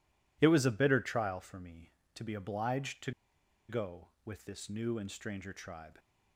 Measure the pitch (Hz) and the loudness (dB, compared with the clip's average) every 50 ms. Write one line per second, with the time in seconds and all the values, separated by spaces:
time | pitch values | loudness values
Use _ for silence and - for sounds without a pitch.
0 | _ _ _ _ _ _ _ _ 147 156 165 151 123 135 110 98 131 143 135 123 | _ _ _ _ _ _ _ _ 8 8 8 8 6 4 4 4 6 6 6 4
1 | - - - 120 107 98 92 92 - - - 92 90 85 82 82 82 - _ _ | 4 0 -2 0 0 0 -2 -6 -10 -12 -14 -14 -14 -14 -14 -16 -20 -20 _ _
2 | _ _ _ - 117 110 107 104 92 101 101 104 110 120 127 139 139 131 - _ | _ _ _ -10 -6 -6 -6 -6 -6 -4 -2 0 0 0 0 -2 -2 -6 -10 _
3 | - - 123 _ _ _ _ _ _ _ _ _ _ - - 120 104 90 87 87 | -6 -8 -8 _ _ _ _ _ _ _ _ _ _ -4 -2 -2 -2 -2 -6 -12
4 | 87 _ _ _ _ 110 104 - - - 98 - - - 101 107 117 117 117 113 | -16 _ _ _ _ -10 -10 -10 -10 -12 -12 -10 -10 -8 -6 -2 -2 -2 -2 -2
5 | 101 98 - - - 110 101 98 90 98 95 - - 98 87 80 80 80 - - | -4 -6 -8 -8 -8 -8 -8 -6 -8 -10 -12 -12 -12 -12 -12 -12 -14 -16 -20 -20
6 | _ _ _ _ _ _ _ | _ _ _ _ _ _ _